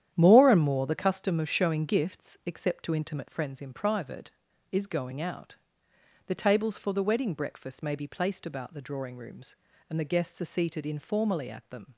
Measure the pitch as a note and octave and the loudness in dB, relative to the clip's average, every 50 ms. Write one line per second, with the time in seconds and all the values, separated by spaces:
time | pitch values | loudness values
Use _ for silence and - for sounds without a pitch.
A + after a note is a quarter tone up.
0 | _ _ _ - E3 F3+ G#3+ B3 C#4+ C#4 A3 E3+ D3+ C#3+ C#3 C3 C3+ C3 D#3 - | _ _ _ 6 8 10 12 12 10 10 8 6 4 4 2 0 0 0 -2 0
1 | - G3 F#3 - - G3 E3+ D#3+ D#3 - - - F#3 E3 D#3+ D#3 D#3 D3 A3 F3 | 0 0 0 0 -4 -2 -2 -2 -2 -2 0 0 2 2 2 -2 0 0 0 0
2 | D3 F#3 - _ - - - _ _ F3+ E3+ - - F#3 - - - - D#3+ D#3 | 0 -2 -6 _ -18 -20 -20 _ _ -10 -10 -4 -4 -4 -4 -2 -4 -4 -2 -2
3 | D3+ - D#3 C#3+ B2 - - - D#3 C3+ C3+ - C#3+ C3 C3 - - G#3 A3 G3+ | -2 -4 -6 -8 -8 -8 -6 -6 -6 -6 -6 -12 -12 -14 -10 -2 -2 0 0 0
4 | C#3+ B2+ - - - - _ _ _ _ _ _ _ _ - F#3+ G3 - - D3 | -4 -6 -10 -12 -12 -18 _ _ _ _ _ _ _ _ -4 -4 -4 -2 -6 -6
5 | B2+ B2+ C3 C#3 D#3+ F3+ C#3 - - _ - _ _ _ _ _ _ _ _ _ | -4 -6 -6 -6 -6 -6 -6 -10 -14 _ -20 _ _ _ _ _ _ _ _ _
6 | _ _ _ _ _ - F#3 - - G#3 G3+ G#3+ G#3+ A3 G3+ - - G#3 F#3+ G3 | _ _ _ _ _ -6 -6 2 4 4 4 4 2 -2 -4 -4 -4 -2 -2 0
7 | F#3+ G3 A3 A#3+ C4+ A3 D#3 - D3 C3 _ - - C3 - - - D3 D3 C3+ | 2 2 0 0 0 -4 -4 -4 -6 -8 _ -10 -12 -12 -10 -6 -6 -6 -4 -4
8 | D3 C#3+ - - F3+ G3 F#3+ - - E3 C#3 C3+ B2+ - F3 D3+ C3+ - C#3+ C3+ | -6 -10 -4 -2 -2 -2 -2 -6 -10 -8 -8 -8 -10 -10 -12 -14 -10 -8 -6 -6
9 | C3+ B2 B2 B2 A#2+ A2 - B2 B2+ - - _ _ _ _ _ _ _ D#3+ D#3+ | -6 -8 -8 -12 -12 -14 -14 -14 -16 -18 -20 _ _ _ _ _ _ _ -4 -4
10 | D#3 C#3 F3 F3 E3+ - - - F3+ - - F3+ F3 E3 - E3 C#3 D3+ D3+ D3 | -2 0 0 0 0 -2 -6 -8 -8 -4 -2 -2 -2 -2 -4 -6 -6 -6 -8 -8
11 | - - G#3 G#3+ A3 G#3+ F#3+ D#3 C3 A#2+ A2 A2+ _ _ - A#2+ G2+ - A#2+ | -6 -2 -2 0 0 0 -2 -2 -4 -8 -10 -12 _ _ -14 -14 -14 -16 -20